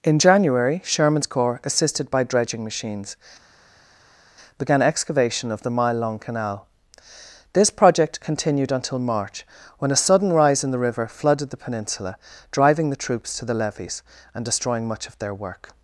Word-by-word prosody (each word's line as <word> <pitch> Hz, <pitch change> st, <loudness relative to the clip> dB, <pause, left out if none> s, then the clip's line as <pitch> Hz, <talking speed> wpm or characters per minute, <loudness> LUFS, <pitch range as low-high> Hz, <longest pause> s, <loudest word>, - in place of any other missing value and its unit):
In 155 Hz, -1 st, +4 dB
January, 155 Hz, -4 st, +5 dB
Sherman's 150 Hz, -3 st, +2 dB
Corps, 120 Hz, -2 st, -1 dB
assisted 150 Hz, 0 st, 0 dB
by 130 Hz, -1 st, +1 dB
dredging 120 Hz, -2 st, -2 dB
machines, 105 Hz, -3 st, -8 dB, 1.4 s
began -, -, +2 dB
excavation 120 Hz, 0 st, +1 dB
of 110 Hz, -, -6 dB
the 125 Hz, -, -4 dB
mile 120 Hz, -1 st, 0 dB
long 110 Hz, -1 st, -4 dB
canal. 105 Hz, -4 st, -7 dB, 0.9 s
This 205 Hz, +3 st, +6 dB
project 170 Hz, -5 st, +4 dB
continued 145 Hz, -3 st, -2 dB
until 130 Hz, 0 st, -3 dB
March 115 Hz, -5 st, -5 dB, 0.3 s
when 140 Hz, 0 st, -1 dB
a 140 Hz, -, +5 dB
sudden 190 Hz, -1 st, +4 dB
rise 145 Hz, -3 st, +5 dB
in 135 Hz, -2 st, -3 dB
the 125 Hz, -1 st, -1 dB
river 115 Hz, -1 st, -3 dB
flooded 145 Hz, +2 st, -1 dB
the -, -, -14 dB
peninsula, 110 Hz, -5 st, -7 dB, 0.3 s
driving 150 Hz, +2 st, +4 dB
the 140 Hz, -, -7 dB
troops 120 Hz, -3 st, -5 dB
to 120 Hz, -, -10 dB
the 120 Hz, -, -2 dB
levees, 110 Hz, -2 st, -5 dB, 0.3 s
and 120 Hz, -, -8 dB
destroying 120 Hz, 0 st, -1 dB
much 110 Hz, -1 st, -7 dB
of -, -, -23 dB
their 100 Hz, -2 st, -6 dB
work. 95 Hz, -2 st, -12 dB
125 Hz, 160 wpm, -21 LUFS, 115-150 Hz, 1.4 s, This